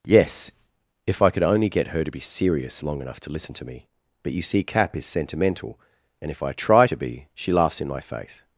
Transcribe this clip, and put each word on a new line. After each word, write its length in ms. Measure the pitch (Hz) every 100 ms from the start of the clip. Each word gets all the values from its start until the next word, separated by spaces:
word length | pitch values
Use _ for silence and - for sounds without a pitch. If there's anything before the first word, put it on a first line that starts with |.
"Yes; 460 | - 107 98 - - _ _ _ _ _
if 160 | - 98
I 80 | 98
could 140 | 95
only 260 | 82 107 107
get 200 | 90 -
her 140 | 82
to 80 | 73
be 80 | 67
serious 640 | - - 95 76 64 -
long 180 | 73 71
enough 180 | 64 60
to 80 | -
listen 240 | 78 -
to 100 | -
me! 220 | 64 62 _ _ _ _
But 100 | -
you 80 | 90
see 220 | - 101
Cap 320 | 90 113 95
is 100 | 80
sentimental, 760 | - 85 73 76 92 90 - - _ _ _ _
and 100 | 76
if 100 | 76
I 100 | 69
try 340 | - - 110
to 120 | 123 76
be 300 | 65 62 73
she 180 | - -
laughs 280 | 87 80 -
in 80 | 71
my 120 | 69
face." 420 | - 57 - - _